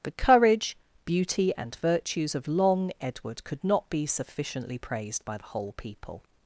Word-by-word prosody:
The - - -6
courage, 230 -4 +6 0.3
beauty, 185 +2 +1
and 115 +2 -9
virtues 165 -2 0
of 145 -2 -6
long 185 +3 +3
Edward 125 -3 -8
could 150 -2 -10
not 200 +1 +2
be 150 -3 -2
sufficiently 130 -3 -4
praised 110 -3 -6
by 110 0 -7
the - - -20
whole 100 0 -7
people. 110 -3 -14
150 Hz, 160 wpm, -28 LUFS, 120-185 Hz, 0.3 s, courage